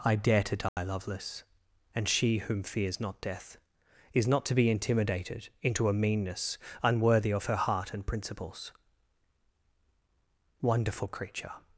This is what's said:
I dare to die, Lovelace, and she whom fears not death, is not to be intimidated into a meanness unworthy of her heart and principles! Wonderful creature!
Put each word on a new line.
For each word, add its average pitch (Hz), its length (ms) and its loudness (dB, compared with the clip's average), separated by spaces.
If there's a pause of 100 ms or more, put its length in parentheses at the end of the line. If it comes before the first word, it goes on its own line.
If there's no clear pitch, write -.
I 110 120 4
dare 104 280 4
to - 120 -2
die, 98 260 -4
Lovelace, 95 600 -6 (500)
and 113 160 -2
she 113 300 2
whom 101 240 -2
fears 95 360 -4
not 101 220 -6
death, - 360 -8 (560)
is 117 140 2
not 135 180 2
to 127 100 0
be 120 140 6
intimidated 107 800 0 (120)
into 113 280 2
a 101 40 4
meanness 104 640 0 (240)
unworthy 113 500 4
of 101 140 -2
her 107 140 -2
heart 95 360 -2
and 101 140 -6
principles! - 640 -8 (1900)
Wonderful 113 480 0
creature! - 420 -10 (260)